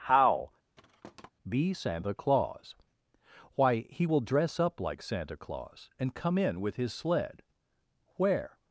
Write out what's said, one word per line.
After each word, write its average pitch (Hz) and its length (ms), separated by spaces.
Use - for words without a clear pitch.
"How, 120 440
be 147 240
Santa 95 420
Claus?" - 600
"Why, 127 280
he - 240
will 160 180
dress 143 360
up 170 220
like 76 220
Santa 82 340
Claus, - 540
and 131 140
come 175 240
in 107 240
with 101 140
his 123 180
sled." 156 480
"Where?" 185 420